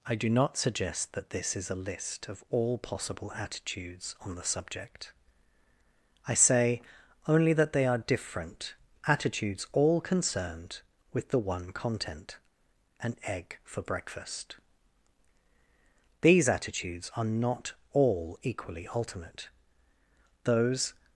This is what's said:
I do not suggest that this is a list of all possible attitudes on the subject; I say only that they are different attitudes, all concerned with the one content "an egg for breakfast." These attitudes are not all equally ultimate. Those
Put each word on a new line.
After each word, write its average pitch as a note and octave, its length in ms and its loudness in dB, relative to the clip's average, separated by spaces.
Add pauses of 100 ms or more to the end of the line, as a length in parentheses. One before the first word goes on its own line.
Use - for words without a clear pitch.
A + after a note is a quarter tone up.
I A#2+ 100 0
do A2+ 140 0
not B2 280 4
suggest - 560 -2
that - 160 -8
this - 260 -4
is F#2+ 140 -6
a F#2+ 60 -4
list F#2 520 -8
of G#2 220 -14
all A#2+ 300 0
possible - 540 -8
attitudes F2+ 880 -10
on F#2+ 140 -8
the F2+ 80 -12
subject; - 720 -8 (1120)
I B2+ 60 0
say A#2+ 480 6 (460)
only D#3+ 260 6
that D3+ 200 2
they C#3 120 2
are B2 140 2
different - 800 -4 (320)
attitudes, A2 640 0
all D#3 260 6
concerned F2+ 800 -2 (320)
with - 200 -4
the C3+ 80 4
one F2+ 340 -4
content G2+ 640 -6 (680)
"an A#2 200 -4
egg F#2 420 -6
for - 160 -6
breakfast." - 760 -8 (1700)
These E3 260 8
attitudes F2+ 680 -2
are A2+ 100 0
not A#2 480 0 (160)
all G2 540 2
equally F2 440 -6
ultimate. - 600 -8 (960)
Those A#2+ 500 2 (220)